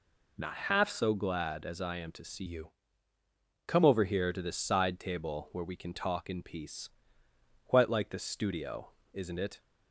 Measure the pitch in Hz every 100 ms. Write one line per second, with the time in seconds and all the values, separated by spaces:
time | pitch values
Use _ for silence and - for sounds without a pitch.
0 | _ _ _ - 78 - - 101 104 -
1 | 110 107 95 90 80 78 82 87 90 87
2 | 82 - 82 - 92 82 80 _ _ _
3 | _ _ _ _ _ _ - 175 160 113
4 | 95 98 90 90 87 - - 98 92 90
5 | 92 87 78 76 - 92 87 90 87 87
6 | 95 87 - 92 - 82 76 - - _
7 | _ _ _ _ _ _ - 127 117 110
8 | 101 - - - 104 85 67 55 - _
9 | _ 98 90 87 101 - _ _ _